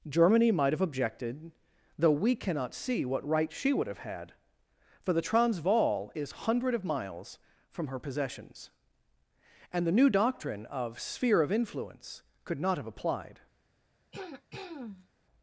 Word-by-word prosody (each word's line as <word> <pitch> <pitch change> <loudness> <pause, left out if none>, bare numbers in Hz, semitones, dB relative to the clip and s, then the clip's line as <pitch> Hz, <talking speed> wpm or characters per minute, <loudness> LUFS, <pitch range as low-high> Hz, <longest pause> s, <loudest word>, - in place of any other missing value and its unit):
Germany 190 +10 +6
might 145 -8 +3
have 155 - -2
objected, 135 -1 -3 0.5
though 160 0 +6
we 215 +13 +3
cannot 150 - -3
see 255 -2 -2
what 135 +2 -3
right 155 0 +1
she 275 0 +1
would - - 0
have - - -7
had, - - -10 0.7
for 185 - +1
the 165 -1 +2
Transvaal 205 - +2
is 145 -3 -5
hundred 245 +2 0
of 205 -5 -3
miles 100 - -5 0.3
from 165 - -5
her 130 -1 -6
possessions, 135 0 -7 1.0
and 175 -1 0
the - - +3
new 260 +9 +7
doctrine 195 - +1
of" 120 -4 -5
Sphere 230 -9 +2
of 155 - 0
Influence" 225 +1 -4 0.2
could - - -5
not - - +1
have - - -8
applied. - - -5
165 Hz, 140 wpm, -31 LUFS, 135-220 Hz, 1.0 s, new